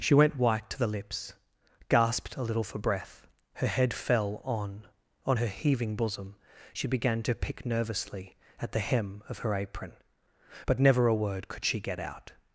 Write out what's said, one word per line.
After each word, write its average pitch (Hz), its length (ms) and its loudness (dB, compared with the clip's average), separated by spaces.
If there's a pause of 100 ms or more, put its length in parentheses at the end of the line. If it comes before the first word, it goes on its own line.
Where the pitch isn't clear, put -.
She - 140 4
went 147 200 6
white 117 360 2
to - 80 -10
the 110 140 0
lips, - 400 -8 (540)
gasped 117 480 2
a 139 60 -6
little 113 220 0
for - 160 -6
breath, - 480 -4 (260)
her - 140 0
head 127 260 2
fell 107 500 0
on 107 440 -4 (400)
on 131 100 2
her 113 140 0
heaving 117 480 0
bosom, 101 400 -4 (360)
she - 140 -4
began 117 360 0
to 120 120 0
pick - 300 -4
nervously 110 720 -4 (240)
at 113 100 -4
the 101 160 -2
hem 104 420 -2
of 120 100 -8
her 107 140 -2
apron, 98 420 -6 (720)
but 123 120 2
never 127 300 6
a 113 60 4
word 101 340 -2
could - 160 -10
she - 160 -2
get 92 180 -6
out. 78 360 -10 (200)